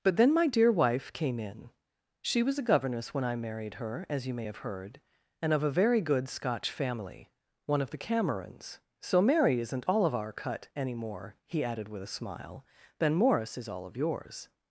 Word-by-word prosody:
But 190 -3 +4
then 245 +6 +8
my 335 0 +5
dear 235 -4 +6
wife 130 - +2
came 130 -7 -2
in. 105 0 -9 0.5
She 235 - +2
was 275 +4 +1
a 280 - -1
governess 130 - +1
when 140 -3 -1
I 120 -1 -1
married 110 -3 -6
her, 115 - -6
as 140 -4 -3
you 130 - -3
may 115 -2 -5
have 105 0 -8
heard, 100 +6 -9 0.4
and 160 -1 +1
of 150 -1 +3
a 150 - +2
very 220 - +4
good 140 -6 +1
Scotch 120 -5 -3
family, 110 - -5 0.3
one 145 -1 +2
of 135 -5 -3
the - - -7
Camerons, 165 - -3 0.2
so 180 - +4
Mary 255 - +5
isn't 125 +2 -5
all 195 +1 +4
of 155 - +2
our 110 -2 -4
cut, - - -6
any 130 -4 -3
more," 105 -4 -8
he 160 -3 -2
added 115 -3 -4
with 100 -3 -9
a 100 - -6
smile, - - -10 0.4
"than 155 -1 +3
Morris 190 - +3
is 120 -3 -8
all 90 -1 -7
of 90 - -16
yours. - - -4
130 Hz, 210 wpm, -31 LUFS, 110-180 Hz, 0.5 s, then